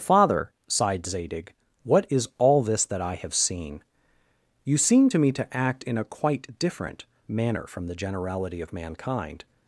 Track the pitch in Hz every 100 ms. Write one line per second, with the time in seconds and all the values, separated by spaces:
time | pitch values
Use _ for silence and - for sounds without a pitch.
0 | - 190 190 87 - _ _ - 104 95
1 | 87 92 85 85 92 _ _ _ 120 165
2 | - 135 117 - 127 143 110 107 - 95
3 | 90 87 85 - - 90 76 73 _ _
4 | _ _ _ _ _ _ - 147 - 247
5 | 269 175 143 135 - 127 131 127 - 113
6 | 107 - 151 139 - 113 175 - 78 -
7 | - _ - 107 117 104 - - 87 87
8 | 98 95 92 92 92 87 82 92 80 80
9 | - 127 78 78 - _